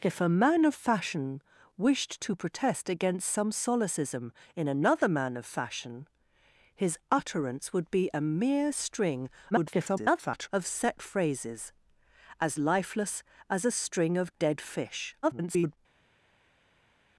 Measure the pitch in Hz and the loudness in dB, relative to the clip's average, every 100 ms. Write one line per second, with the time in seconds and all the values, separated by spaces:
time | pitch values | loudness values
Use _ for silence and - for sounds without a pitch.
0 | 185 - 175 175 254 339 311 - - 220 | 0 2 4 6 6 6 4 4 0 0
1 | - 165 135 139 _ _ - - 226 277 | 0 -4 -4 -8 _ _ -20 0 2 2
2 | - - - - 170 - 269 175 - 175 | -2 -8 -4 -4 -4 -2 0 0 -4 0
3 | 185 180 - - 214 - - 240 202 - | 0 0 -2 0 -2 -2 0 0 0 -2
4 | 143 127 117 - - - 147 139 190 311 | -2 -4 -8 -14 -14 -4 0 4 4 4
5 | 247 147 131 123 - - 120 - 123 120 | 2 2 0 -4 -6 -6 -6 -8 -10 -14
6 | 143 _ _ _ _ _ _ _ 185 160 | -16 _ _ _ _ _ _ _ -2 -2
7 | _ 269 - 180 135 131 - 185 160 190 | _ 0 2 -2 -2 -4 -2 -4 0 0
8 | 185 151 151 156 247 277 294 - - - | 0 0 0 2 2 2 0 -2 -6 -2
9 | 185 127 131 - - 185 156 185 - 196 | 0 0 -6 -12 0 0 2 0 0 0
10 | 262 330 - 117 - 196 175 - 233 - | 2 2 0 -6 -2 -4 -2 -2 -2 -2
11 | - 202 165 135 113 113 - _ _ _ | -4 0 0 0 -6 -10 -14 _ _ _
12 | _ _ - - 160 151 147 185 180 214 | _ _ -20 -2 -2 2 2 2 0 -4
13 | 208 - - - - 190 233 - - - | -4 -6 -12 -20 -4 0 0 -2 -2 2
14 | 165 180 175 _ 156 151 - - 127 - | 2 2 -2 _ 0 0 -6 -8 -6 -8
15 | - - 311 127 175 175 165 - _ _ | -10 -2 -2 -2 -2 0 0 -4 _ _
16 | _ _ _ _ _ _ _ _ _ _ | _ _ _ _ _ _ _ _ _ _
17 | _ | _